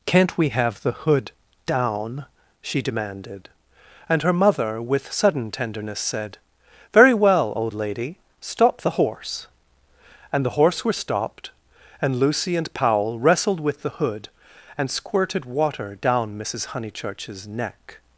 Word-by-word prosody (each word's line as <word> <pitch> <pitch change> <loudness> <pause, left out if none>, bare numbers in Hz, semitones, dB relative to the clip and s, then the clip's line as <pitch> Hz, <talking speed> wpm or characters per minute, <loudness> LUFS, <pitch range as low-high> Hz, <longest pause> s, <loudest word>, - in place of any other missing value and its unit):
"Can't 180 0 +4
we 160 -4 +3
have 120 -5 -1
the 125 - -1
hood 150 -1 +1 0.4
down?" 120 +2 -2 0.3
she 140 - -3
demanded, 100 -4 -7 0.6
and 160 -2 +2
her 180 +2 +4
mother, 175 - +2
with 135 +3 -2
sudden 140 - +1
tenderness, 105 -4 -6
said: 105 -2 -4 0.5
"Very 250 +4 +11
well, 195 - +4
old 110 -1 -3
lady, 115 - -5 0.2
stop 235 +2 +2
the - - -2
horse." - - -2 0.8
And 140 -1 0
the 125 - -3
horse 165 +7 +4
were 225 - +2
stopped, - - -4 0.5
and 140 -4 +1
Lucy 150 +7 +1
and 165 -2 -3
Powell 110 +1 +1
wrestled 170 - +4
with 150 -1 -3
the 150 - -6
hood, 105 -1 -3 0.5
and 140 -2 -2
squirted 190 +2 -2
water 125 -7 -3
down 115 -3 0
Missus 110 +2 -5
Honeychurch's 105 -2 -9
neck. 110 -1 -8
130 Hz, 140 wpm, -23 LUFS, 110-160 Hz, 0.8 s, Very